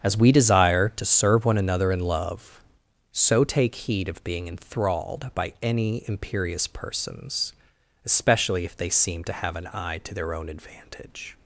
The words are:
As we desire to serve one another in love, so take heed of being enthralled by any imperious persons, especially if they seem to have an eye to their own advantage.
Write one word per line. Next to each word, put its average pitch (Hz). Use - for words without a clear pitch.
As 101
we 113
desire 98
to -
serve 113
one 110
another 92
in 92
love, 87
so -
take 131
heed 98
of 85
being 87
enthralled 95
by 90
any 117
imperious 95
persons, -
especially 101
if -
they 87
seem 85
to -
have 87
an 90
eye 82
to -
their 82
own 80
advantage. -